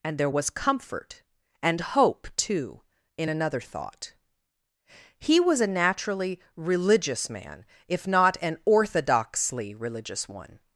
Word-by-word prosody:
And 155 -1 -5
there 145 -1 +1
was 145 +1 0
comfort 290 - -4 0.4
and 165 0 +1
hope, 270 +9 +2
too, - - -2 0.3
in 160 -1 -2
another 155 -4 -2
thought. 360 - -11 1.1
He 315 +3 +5
was 350 -5 +4
a 225 - +3
naturally 185 0 0 0.2
religious 180 +5 +1
man, - - -14 0.2
if 180 +2 -4
not 185 0 +5
an 165 -1 -4
orthodoxly 145 - +2
religious 115 0 -7
one. - - -17
180 Hz, 125 wpm, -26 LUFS, 155-215 Hz, 1.1 s, He